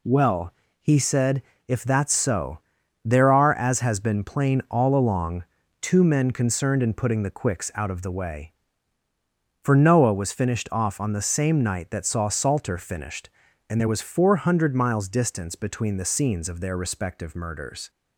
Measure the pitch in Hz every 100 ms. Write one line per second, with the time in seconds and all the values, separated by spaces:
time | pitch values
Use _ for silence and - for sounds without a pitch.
0 | 123 135 135 90 85 _ _ _ - 147
1 | - 143 131 135 _ _ - 123 120 135
2 | 147 - - 104 67 78 _ _ _ _
3 | 113 127 135 135 147 - 123 123 123 104
4 | 113 104 98 147 139 131 - 117 131 139
5 | 120 92 85 87 - _ _ _ - 180
6 | 175 143 127 - 120 - 139 135 117 104
7 | 127 110 98 - 120 90 - - 104 90
8 | 92 90 90 76 78 _ _ _ _ _
9 | _ _ _ _ _ _ - 139 156 170
10 | 120 98 101 - 123 117 - 110 107 -
11 | 104 104 - - 151 156 110 90 82 104
12 | - 120 104 - 139 147 - 87 - 85
13 | 67 - - _ _ _ _ 110 113 107
14 | - - 185 190 175 175 160 127 123 110
15 | 95 120 117 - 85 - 104 - 110 95
16 | 90 - 139 90 82 85 92 92 90 -
17 | 95 - 82 87 85 78 67 - - _
18 | _